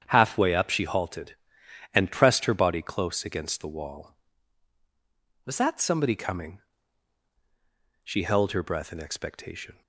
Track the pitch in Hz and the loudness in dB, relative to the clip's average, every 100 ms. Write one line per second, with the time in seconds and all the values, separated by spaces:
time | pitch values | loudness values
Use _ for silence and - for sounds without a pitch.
0 | - 123 110 - 95 87 - - 90 95 | 6 6 6 4 2 2 0 -2 0 -2
1 | 87 - - - _ _ - - - - | -2 -8 -14 -20 _ _ -20 -20 0 2
2 | 95 - 131 - - 95 90 85 - - | 2 6 6 6 -2 2 2 0 -6 -4
3 | 90 - 85 82 76 - 78 78 73 71 | -4 -4 -8 -8 -6 -8 -8 -8 -10 -12
4 | - _ _ _ _ _ _ _ _ _ | -18 _ _ _ _ _ _ _ _ _
5 | _ _ _ _ - - 269 - - 165 | _ _ _ _ -10 -2 -2 0 -2 0
6 | 139 110 - 90 80 98 _ _ _ _ | 0 0 -4 -6 -8 -16 _ _ _ _
7 | _ _ _ _ _ _ _ _ _ _ | _ _ _ _ _ _ _ _ _ _
8 | - 104 87 104 101 95 85 82 73 80 | -6 -4 2 2 2 -2 -2 -6 -6 -12
9 | 76 - - - - 87 - - | -10 -10 -10 -12 -14 -14 -16 -18